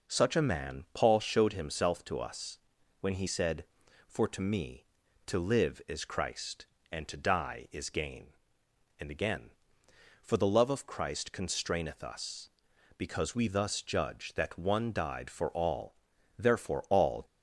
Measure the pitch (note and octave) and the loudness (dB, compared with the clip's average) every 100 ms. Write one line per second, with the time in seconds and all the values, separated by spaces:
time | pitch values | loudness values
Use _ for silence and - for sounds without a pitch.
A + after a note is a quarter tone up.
0 | _ - B2+ E3+ C#3+ D#2 C2+ C2+ - - | _ 2 4 4 2 0 -4 -8 -12 4
1 | A#2 A2 - A2+ G#2+ G2 D2 - F2+ F2 | 6 6 4 4 4 2 -6 0 0 0
2 | - B1+ A#1 - - - _ _ _ _ | -4 -6 -6 -8 -12 -14 _ _ _ _
3 | G2 F#2 F#2 - E2+ D#2+ - _ _ - | -2 -2 -2 0 0 0 -8 _ _ -20
4 | _ - A2 - F#2+ G#2 C2 B1+ _ _ | _ 0 0 0 -2 -2 -4 -10 _ _
5 | _ _ - F#2+ F2 A#2 D#2 B1+ - D2+ | _ _ -4 -2 2 4 4 0 -10 -8
6 | - - C2+ - - - - _ _ D#2+ | -4 -2 -2 -4 -10 -12 -16 _ _ -8
7 | D2 D2 G2 F2+ C#2 A#1+ - D2+ C#2 E2 | -8 -2 2 2 0 -8 -10 -10 -6 -4
8 | D2 B1+ - _ _ _ _ _ _ _ | -4 -10 -16 _ _ _ _ _ _ _
9 | D2+ D#2 G#2 D#2+ - _ _ _ _ - | -10 -2 -2 -2 -8 _ _ _ _ -20
10 | - _ - G#2+ G2+ G#2+ B2 C#3 - - | -20 _ -2 2 6 6 6 2 -6 -6
11 | D2+ D2+ - - F2+ - - E2+ D#2 - | -4 -4 -8 -6 -4 -4 -2 -2 -2 -6
12 | A#1+ A1+ - - - _ _ _ _ - | -12 -10 -10 -10 -16 _ _ _ _ -8
13 | F#2 - D#2+ A#2+ A2+ G2 G#2 - - F#2+ | -6 -2 -2 0 2 2 0 -4 -2 0
14 | C#2+ - - - D#2 - F2+ G#2 A#2 G2+ | 0 -6 -8 -2 -2 0 2 2 2 -2
15 | D#2 B1+ B1 - E2 E2+ E2+ C2+ - _ | -4 -6 -10 -4 -2 2 0 0 -6 _
16 | _ _ _ - A#2 A#2 - C#2 - G2 | _ _ _ 0 2 2 0 -4 4 6
17 | D2+ A1+ - _ | 6 2 -10 _